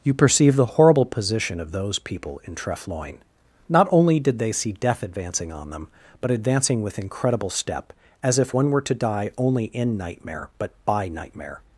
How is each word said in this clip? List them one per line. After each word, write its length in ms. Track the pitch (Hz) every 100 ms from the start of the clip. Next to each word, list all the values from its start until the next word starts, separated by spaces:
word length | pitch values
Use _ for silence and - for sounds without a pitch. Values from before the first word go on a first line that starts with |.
You 100 | 143
perceive 420 | 135 131 - 143
the 100 | 135
horrible 400 | 123 - 160 151
position 540 | 123 - 101 110 - 85
of 120 | 80
those 280 | 95 101 98
people 420 | - 95 78 71
in 100 | -
Treff 320 | 82 - 85 -
Loyne; 320 | 80 76 60 _ _ _ _ -
not 180 | 170 196
only 280 | 170 170 156
did 200 | 139 117
they 120 | 113
see 200 | 107 117
death 320 | 98 123 117
advancing 480 | 104 98 87 - 85
on 180 | 78 76
them, 200 | 76 78 _ - _
but 100 | 123
advancing 500 | 120 113 135 - 120
with 160 | 104 -
incredible 520 | 98 - 127 117 98
step, 440 | - - 73 - - _ _
as 160 | 131 127
if 160 | 127
one 180 | 127 143
were 100 | 143
to 140 | 139
die 360 | 120 117 104 104 -
only 280 | 127 127
in 320 | 110 123 120 107
nightmare 540 | 87 - - 78 - _
but 160 | 104 _
by 240 | - 104 95
nightmare. 520 | 80 80 - 71 71 _